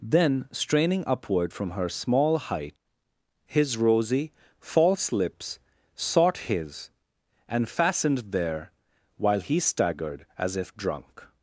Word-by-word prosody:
Then, 135 Hz, +1 st, +2 dB
straining 170 Hz, +5 st, +1 dB
upward 90 Hz, -9 st, -1 dB
from 100 Hz, -4 st, -6 dB
her 90 Hz, -2 st, -3 dB
small 140 Hz, -, +2 dB
height, 75 Hz, -, -6 dB, 0.7 s
his 145 Hz, -3 st, +1 dB
rosy, 115 Hz, +6 st, +2 dB, 0.3 s
false 180 Hz, +4 st, +3 dB
lips -, -, -3 dB, 0.3 s
sought 175 Hz, +1 st, +4 dB
his 75 Hz, -4 st, -5 dB, 0.6 s
and 120 Hz, 0 st, -1 dB
fastened 150 Hz, -, +1 dB
there 80 Hz, -5 st, -3 dB, 0.5 s
while 105 Hz, -1 st, +2 dB
he 150 Hz, -, 0 dB
staggered 80 Hz, -, 0 dB
as 90 Hz, +1 st, -2 dB
if 95 Hz, -1 st, -6 dB
drunk. -, -, -7 dB
120 Hz, 115 wpm, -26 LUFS, 90-155 Hz, 0.7 s, sought